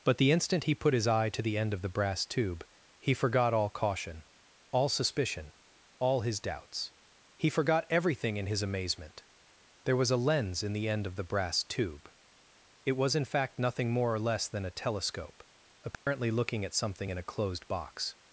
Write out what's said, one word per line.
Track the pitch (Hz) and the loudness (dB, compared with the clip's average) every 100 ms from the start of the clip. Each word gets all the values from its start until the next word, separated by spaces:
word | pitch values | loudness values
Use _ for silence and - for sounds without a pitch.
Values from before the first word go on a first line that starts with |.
But | - 123 | 2 4
the | 135 | 6
instant | 170 - 175 | 6 4 0
he | 156 | 2
put | 143 151 | 2 4
his | 127 110 | 4 4
eye | 110 110 | 4 2
to | - | 0
the | 110 104 | 0 0
end | 110 | 0
of | 98 | 0
the | 95 | -2
brass | 104 98 95 | 0 0 0
tube | - - 104 85 - - - - | -2 0 0 -2 -10 -20 -20 -4
he | - | 0
forgot | 131 131 123 120 | 2 2 4 4
all | 113 104 | 2 0
caution, | - 107 95 - 82 - - - - - | 0 -2 -2 -8 -12 -16 -20 -20 -20 -4
all | 127 139 | 0 0
suspicion, | - 127 - 127 - 76 - - - - - | 0 0 0 -2 -4 -10 -18 -20 -20 -20 -2
all | 127 131 | 2 2
his | 110 104 | 0 -2
doubts. | 98 76 - - - - - - - | -4 -6 -8 -10 -10 -12 -20 -20 -20
He | - 156 | -2 0
forgot | - 147 160 - | 2 2 2 2
everything | 165 175 127 117 104 | 2 2 0 -2 -2
in | |
his | 98 104 | -2 -2
amazement. | 98 98 92 - 76 - - - - - - - | 0 -2 -2 -4 -8 -18 -20 -20 -20 -20 -20 -6
There | - | 0
was | 127 120 | 2 4
a | 123 | 2
lens | 127 156 101 90 | 2 2 0 -2
in | 104 | -2
the | 104 107 | -2 0
end | 107 98 | -2 -2
of | |
the | 92 | -6
brass | 90 101 90 - | -2 0 0 -2
tube. | - - 98 73 - - _ - _ - - - | -2 -2 -2 -4 -18 -20 _ -20 _ -20 -20 -6
It | - | -4
was, | 131 135 | 0 2
in | 151 | 2
fact, | 131 147 135 - | 0 -2 -2 -2
nothing | 123 - 120 | -2 0 0
more | 120 120 | 2 0
or | 110 | 0
less | 113 110 - | 0 -2 -2
than | 104 | -4
a | 92 | -6
telescope, | - 123 104 - - 78 - - - - - | -4 -4 -2 -4 -6 -12 -16 -20 -20 -20 -14
apparently | 117 - - 139 117 | -12 -6 -4 0 0
looking | 110 120 113 | 0 0 -2
at | 95 | -2
something | - 113 95 98 | -2 -2 -4 -6
in | 90 | -6
a | |
closed | 85 - 101 90 - | -6 -2 -2 -4 -6
box. | 92 76 - - - - | -6 -6 -10 -10 -10 -20